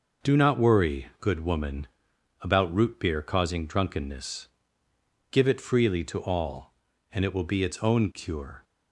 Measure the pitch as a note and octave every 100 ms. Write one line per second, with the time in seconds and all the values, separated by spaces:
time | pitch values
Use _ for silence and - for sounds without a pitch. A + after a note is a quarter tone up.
0 | _ _ - C#3+ C#3+ B2+ A#2 G#2+ E2 C#2
1 | - _ G#2+ E2 E2 E2 D2 C#2 C#2+ _
2 | _ _ _ _ F2 F#2+ F2+ F2+ A2+ -
3 | F#2 D#2 - F#2+ E2+ E2+ D#2+ G2+ F#2+ -
4 | C#2+ C2+ - - - _ _ _ _ _
5 | _ _ _ C3+ C3 A2+ - B2 A#2 F2
6 | E2 F#2+ G2 F2+ D#2 C2+ - _ _ _
7 | _ G2 F#2+ F#2 E2+ G2 F#2 - A2 A#2
8 | G2+ - - D2+ C#2 B1+ _ _ _